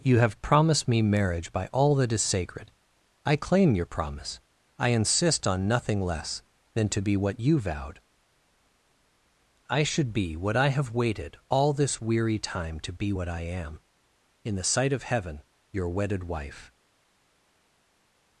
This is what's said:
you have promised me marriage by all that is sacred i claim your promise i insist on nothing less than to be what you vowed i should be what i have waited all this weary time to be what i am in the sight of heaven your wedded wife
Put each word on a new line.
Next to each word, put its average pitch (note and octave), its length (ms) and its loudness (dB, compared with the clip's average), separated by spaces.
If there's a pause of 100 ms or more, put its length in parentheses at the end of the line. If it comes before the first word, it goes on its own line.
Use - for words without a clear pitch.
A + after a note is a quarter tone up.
you B2+ 140 6
have A#2 240 2
promised D#3 460 4
me A2+ 160 4
marriage G2+ 480 0
by F#2+ 160 -4
all C#3+ 280 2
that B2+ 160 0
is A2 120 0
sacred - 480 -4 (520)
i D3 120 2
claim F3+ 400 4
your F2 100 0
promise D2 540 -8 (400)
i B2 100 2
insist A#2+ 560 2
on F#2+ 220 0
nothing A2 340 0
less E2+ 400 -6 (320)
than G#2+ 160 0
to G2+ 140 -2
be G2+ 120 2
what G2 240 0
you C#3+ 200 2
vowed D2+ 400 -6 (1700)
i C#3 140 2
should C#3+ 280 0
be F#2 240 -2
what G2+ 220 0
i C3+ 100 4
have C3+ 240 0
waited A2+ 460 -2 (100)
all C#3 240 2
this C#3 300 0
weary A2+ 380 0
time E2 420 -6
to - 100 -8
be G2+ 220 -4
what F2+ 180 -2
i E2+ 120 -6
am E2+ 400 -8 (600)
in G#2 120 -4
the F#2 80 -4
sight C3+ 280 0
of B2+ 120 -4
heaven E2+ 400 -6 (280)
your F2+ 180 -4
wedded G2 340 -2
wife D#2 480 -10 (1700)